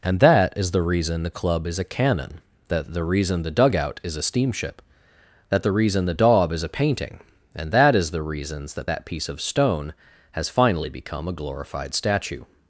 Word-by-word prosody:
And 95 Hz, 0 st, 0 dB
that 95 Hz, +1 st, +7 dB
is 95 Hz, -3 st, -1 dB
the 95 Hz, -, +2 dB
reason 85 Hz, -1 st, -1 dB
the 85 Hz, -, -3 dB
club 85 Hz, -1 st, -2 dB
is 85 Hz, -, -4 dB
a -, -, -2 dB
cannon; -, -, -1 dB, 0.3 s
that -, -, -3 dB
the 85 Hz, -1 st, -3 dB
reason 90 Hz, 0 st, 0 dB
the 80 Hz, -, -5 dB
dugout -, -, +2 dB
is 85 Hz, -3 st, -6 dB
a 75 Hz, -, -6 dB
steamship; 125 Hz, -3 st, -2 dB, 0.7 s
that 100 Hz, -, +1 dB
the 105 Hz, -, +2 dB
reason 100 Hz, -2 st, +2 dB
the 90 Hz, -, -1 dB
daub 90 Hz, -2 st, +5 dB
is 85 Hz, 0 st, -3 dB
a 80 Hz, -, -5 dB
painting, 140 Hz, -3 st, -2 dB, 0.3 s
and 80 Hz, +1 st, -9 dB
that 140 Hz, +1 st, +7 dB
is 85 Hz, -6 st, +1 dB
the 85 Hz, -3 st, -4 dB
reasons 75 Hz, -1 st, -8 dB
that -, -, -9 dB
that -, -, -4 dB
piece -, -, -6 dB
of -, -, -9 dB
stone 85 Hz, -, 0 dB, 0.4 s
has -, -, -3 dB
finally 120 Hz, -11 st, +2 dB
become 65 Hz, +6 st, -10 dB
a 90 Hz, -, -4 dB
glorified 75 Hz, -4 st, -8 dB
statue. -, -, -1 dB
85 Hz, 200 wpm, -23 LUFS, 80-100 Hz, 0.7 s, that